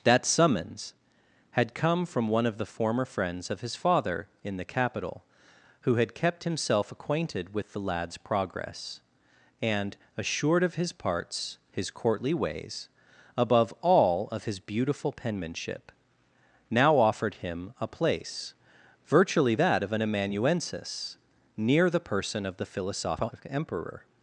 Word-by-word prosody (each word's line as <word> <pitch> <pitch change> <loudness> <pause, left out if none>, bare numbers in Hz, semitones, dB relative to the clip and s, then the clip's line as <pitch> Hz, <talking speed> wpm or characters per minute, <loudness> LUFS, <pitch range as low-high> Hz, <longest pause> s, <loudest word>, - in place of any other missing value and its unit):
That 125 +1 +7
summons 165 +1 +3 0.6
had 120 -1 +1
come 170 +3 +2
from 125 -9 -1
one 115 +2 +3
of 115 -3 -1
the 110 - -3
former 115 +5 -1
friends 90 -6 -4
of - - -5
his 120 0 -5
father 175 -5 +1 0.2
in 100 -1 -6
the 90 - -7
capital, 125 -1 -3 0.6
who 125 - +3
had 115 0 +1
kept 170 +1 0
himself 155 - +1
acquainted 145 - -4
with 105 -2 -5
the - - -5
lad's 85 -2 -4
progress, 95 - -4 0.6
and, 100 -3 -1 0.2
assured 170 +4 +2
of 180 -3 +1
his 175 +1 -1
parts, 85 - -4
his - - -5
courtly - - 0
ways, - - -4 0.5
above 120 -1 +4
all 175 - +5
of 110 - -6
his 105 -5 -4
beautiful 130 - -2
penmanship, 100 -11 -6 0.8
now 140 +7 +7
offered 110 -2 +3
him 90 +1 -8
a - - -2
place, - - -2 0.5
virtually 115 -2 +5
that 100 -3 +4
of 100 - -3
an 110 0 0
amanuensis, 110 - -1 0.4
near 140 +12 +5
the 175 0 +2
person 105 - -3
of 95 -1 -6
the 105 - -4
philosophic 100 +1 -4
emperor. 140 +4 -5
115 Hz, 140 wpm, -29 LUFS, 100-145 Hz, 0.8 s, That